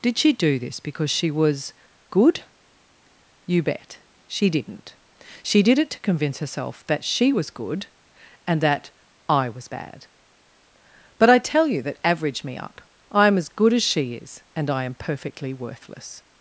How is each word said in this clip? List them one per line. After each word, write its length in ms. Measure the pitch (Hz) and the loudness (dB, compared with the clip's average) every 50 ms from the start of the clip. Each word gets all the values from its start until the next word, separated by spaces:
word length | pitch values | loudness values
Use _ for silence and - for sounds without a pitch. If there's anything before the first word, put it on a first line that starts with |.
Did 160 | - 240 233 | 0 -2 -2
she 160 | - - 311 262 | 2 2 2 2
do 240 | - 175 151 139 | 4 2 0 0
this 220 | 123 120 127 - - | 0 -4 -8 -10 -10
because 320 | - 151 - - 156 143 | -12 -12 -4 -4 -4 -2
she 180 | - - - 165 | -2 -2 -2 -2
was 440 | 147 156 156 151 147 139 131 - - _ _ _ _ _ _ _ | 2 2 2 2 2 0 -8 -14 -16 _ _ _ _ _ _ _
Good? 320 | - 180 233 320 320 - - _ _ _ _ _ _ _ _ _ _ _ _ _ _ _ _ _ _ _ _ | 2 6 6 6 4 2 -12 _ _ _ _ _ _ _ _ _ _ _ _ _ _ _ _ _ _ _ _
You 160 | - 180 175 147 | 0 0 0 0
bet 360 | 147 143 - - _ - - _ _ _ _ _ | 0 -4 -4 -10 _ -20 -20 _ _ _ _ _
she 220 | _ - - 208 190 | _ -4 0 0 2
didn't; 460 | 156 147 - - 101 - _ - - _ _ _ _ _ - - - - - | 2 0 -4 -6 -16 -16 _ -20 -20 _ _ _ _ _ -20 -20 -20 -14 -8
she 180 | - - 208 | 2 2 4
did 160 | 190 220 262 | 6 6 4
it 120 | 269 311 302 | 4 2 -2
to 80 | - - | -6 -6
convince 400 | - 208 180 147 151 143 135 - | -2 -2 0 0 0 -2 -2 -6
herself 440 | 151 135 - 147 127 127 120 - _ | -8 -8 -6 -8 -8 -8 -10 -12 _
that 160 | - 151 147 - | -4 -4 -2 -2
she 280 | - - - 247 269 | -6 0 2 2 2
was 220 | 277 208 151 - | 2 0 -2 -4
Good, 360 | _ - 117 95 135 190 - - _ _ _ _ _ _ - - - _ _ | _ -10 -6 -6 -6 -6 -8 -12 _ _ _ _ _ _ -20 -20 -20 _ _
and 140 | - 170 156 | -2 0 2
that 300 | 156 147 143 - - - _ _ _ _ _ _ _ - | 2 0 0 0 -4 -18 _ _ _ _ _ _ _ 0
I 200 | 156 139 131 123 | 0 0 0 -2
was 200 | 110 123 - | -6 -12 -14
Bad; 400 | - 127 - - - - 139 - _ _ _ _ _ _ _ _ _ _ _ _ _ _ _ _ _ _ - _ _ _ _ | -12 -12 -12 -12 -14 -18 -20 -20 _ _ _ _ _ _ _ _ _ _ _ _ _ _ _ _ _ _ -20 _ _ _ _
but 100 | 220 233 | 6 6
I 100 | 247 247 | 6 6
tell 280 | 247 - - 311 320 | 4 0 0 2 2
you 140 | 302 220 139 117 | 2 0 -2 -4
that, 140 | 147 - _ - | -6 -8 _ 0
average 380 | 170 175 160 156 147 131 - - | 0 0 0 -2 -4 -4 -6 -10
me 120 | 135 123 | -10 -10
up, 240 | - - - _ - - _ _ _ _ _ | -10 -12 -14 _ -20 -20 _ _ _ _ _
I 160 | - 208 208 | 2 4 6
am 100 | 208 202 | 6 4
as 120 | 185 156 - | 2 0 -4
good 240 | _ - 214 226 233 | _ 2 4 4 4
as 100 | 240 - | 2 0
she 300 | - - 160 135 120 120 | 0 -2 -2 -2 -4 -6
is, 300 | 113 117 - - - _ _ _ | -12 -14 -18 -20 -20 _ _ _
and 140 | 165 147 139 | -4 -2 -2
I 140 | 139 131 127 | -2 -2 -2
am 120 | 127 127 | -4 -8
perfectly 580 | _ - - 151 135 - 143 - - 143 131 135 | _ -6 -6 -6 -6 -6 -12 -10 -8 -10 -10 -8
worthless." 720 | 127 123 113 113 - - - - - - - - - _ _ _ _ | -8 -10 -12 -12 -14 -18 -20 -18 -18 -18 -18 -20 -20 _ _ _ _